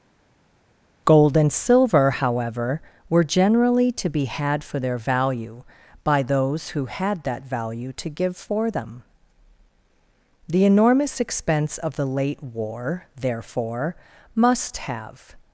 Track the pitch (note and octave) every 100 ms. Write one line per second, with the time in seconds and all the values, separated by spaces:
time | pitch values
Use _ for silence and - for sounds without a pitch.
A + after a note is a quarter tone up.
0 | _ _ _ _ _ _ _ _ _ _
1 | - D#3 D3+ D3+ D3+ - - B3 B3+ D3+
2 | C3+ - C3 A#2+ A#2 A2+ A#2+ D3 - _
3 | _ E3+ D#3 F3+ F#3+ A#3 A#3+ B3 B3 A#3+
4 | E3+ D3 C3 - C#3+ D3 - C#3+ B2+ B2
5 | A2 B2+ C3+ B2+ A2+ A#2 - - - -
6 | - C#3+ B2+ C#3 C3+ D#3 - D#3 B2+ -
7 | F#3+ G3 C#3 A#2+ C3 B2 A2+ A#2 B2+ -
8 | E3+ D3 F3+ F3+ - G#3+ A3+ E3 A2+ A#2+
9 | - _ _ _ _ _ _ _ _ _
10 | _ _ _ _ - F3 G3+ G3+ A3 C4
11 | C#4+ - A#3+ - - D3+ D3+ - D#3 C3+
12 | C3+ C3+ C#3 C#3+ C3+ A2+ G#2+ A2+ B2 F3
13 | - - C3 A2+ - - A2+ A#2 D3+ -
14 | - - _ - A#3+ B3 - - - A2+
15 | A2 - - - _